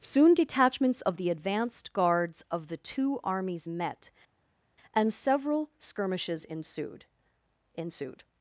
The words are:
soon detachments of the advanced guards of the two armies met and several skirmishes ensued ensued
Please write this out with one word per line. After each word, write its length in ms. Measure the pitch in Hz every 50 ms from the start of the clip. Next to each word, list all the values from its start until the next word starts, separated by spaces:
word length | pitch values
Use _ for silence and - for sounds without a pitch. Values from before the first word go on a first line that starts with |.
soon 320 | - - - 269 302 339 349
detachments 680 | 330 320 - - 269 254 254 - - 277 254 247 -
of 160 | - 190 180
the 120 | 165 185 175
advanced 640 | 170 156 156 190 196 214 233 247 - - - - _
guards 500 | 202 180 175 170 170 175 170 165 - - _
of 180 | - 175 156
the 100 | 151 165
two 420 | - - - - - 269 277 277 - -
armies 460 | - 185 190 190 185 180 165 -
met 420 | 165 170 170 170 156 120 _ - - _ _ _ _ _ _ _ _ _ _ _ _ _ _ - - _
and 180 | 220 214 220
several 580 | 214 - - 269 269 285 269 294 294 302 302 - _ _
skirmishes 640 | - - - - 202 190 185 180 - - 170 160 -
ensued 640 | - 160 160 156 - - - 143 - - - - _ _ _ _ _ _ _ _ _ _ _ _ _ _
ensued 500 | - 165 170 - - 139 127 - - - _ _ _